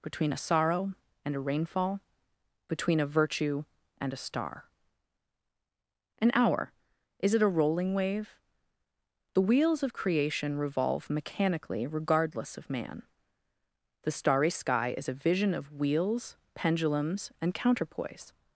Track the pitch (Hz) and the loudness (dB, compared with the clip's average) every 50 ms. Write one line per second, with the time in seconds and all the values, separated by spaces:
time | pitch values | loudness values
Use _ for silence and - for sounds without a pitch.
0 | - - - - 160 151 160 156 - - 170 160 160 160 170 180 196 196 190 _ | -8 -10 -2 0 0 0 0 -2 0 2 2 4 4 2 2 0 -2 -4 -8 _
1 | _ _ _ _ _ 147 143 139 135 139 143 151 165 - - 190 185 190 202 196 | _ _ _ _ _ -4 -4 -2 -2 -2 -2 -2 -2 -2 -2 -2 0 0 -2 -6
2 | _ _ _ _ _ _ _ _ _ _ _ _ _ - 165 - - - 165 156 | _ _ _ _ _ _ _ _ _ _ _ _ _ -6 -6 -2 0 2 2 2
3 | 147 143 147 156 156 156 - - 151 147 143 143 151 _ _ _ _ _ _ _ | 2 2 4 2 2 2 0 -2 -2 -2 -2 -4 -6 _ _ _ _ _ _ _
4 | 139 135 135 - - - - 127 101 71 - - - _ _ _ _ _ _ _ | -6 -6 -6 -8 -10 -8 -6 -6 -6 -6 -8 -12 -16 _ _ _ _ _ _ _
5 | _ _ _ _ _ _ _ _ _ _ _ _ _ _ _ _ _ _ _ _ | _ _ _ _ _ _ _ _ _ _ _ _ _ _ _ _ _ _ _ _
6 | _ _ _ _ 220 240 - 240 247 190 131 - - - _ _ _ _ _ _ | _ _ _ _ 0 2 4 4 4 4 2 0 -2 -6 _ _ _ _ _ _
7 | _ _ _ _ - 202 214 220 214 202 180 165 151 151 160 175 185 190 190 196 | _ _ _ _ 0 2 2 4 2 4 4 4 2 2 2 0 0 0 0 0
8 | 190 190 196 214 208 - - _ _ _ _ _ _ _ _ _ _ _ _ _ | 0 -2 -2 -4 -6 -10 -16 _ _ _ _ _ _ _ _ _ _ _ _ _
9 | _ _ _ _ _ _ _ 190 190 190 240 269 311 330 320 285 285 254 - - | _ _ _ _ _ _ _ 2 4 4 4 4 4 4 2 0 -2 -4 -4 -4
10 | - 190 170 151 143 151 - - - 147 147 143 147 143 139 131 131 131 131 156 | -2 0 2 2 0 0 -2 -2 -4 -2 -2 -2 -2 -2 0 0 0 0 0 -2
11 | - - 151 151 - - - - 196 190 175 156 - - 95 104 117 143 156 156 | -4 -4 -4 -4 -4 -8 -4 0 0 0 0 -2 -4 -6 -4 -4 -4 -4 -4 -6
12 | 160 - 160 156 165 160 - 113 113 - - - - - 135 123 107 - - - | 0 2 2 2 2 0 -4 -6 -8 -8 -12 -14 -8 -6 -6 -6 -6 -8 -10 -14
13 | - _ _ _ _ _ _ _ _ _ _ _ _ _ _ _ _ _ _ _ | -16 _ _ _ _ _ _ _ _ _ _ _ _ _ _ _ _ _ _ _
14 | _ 156 151 - - 151 135 135 147 165 - - - - 127 117 117 123 - - | _ -4 -4 0 2 2 4 4 2 2 0 -2 -2 0 0 0 0 -2 -4 -4
15 | - - 127 135 - 165 180 190 208 202 175 151 147 143 151 143 147 143 147 156 | -6 -6 -8 -2 0 0 2 2 0 0 0 -2 -6 -10 -6 -2 0 0 2 0
16 | 180 202 226 240 - - - _ _ _ _ - - 165 165 165 165 151 147 147 | 0 0 -2 -4 -6 -10 -18 _ _ _ _ -2 0 0 2 2 2 0 0 0
17 | 147 156 185 202 - - - _ 160 175 180 - - 247 247 - 165 - - - | 0 -2 -4 -6 -8 -12 -8 _ -4 -4 -2 0 2 2 2 2 0 -6 -4 -8
18 | - - - - - - _ _ _ _ _ | -8 -8 -10 -14 -18 -20 _ _ _ _ _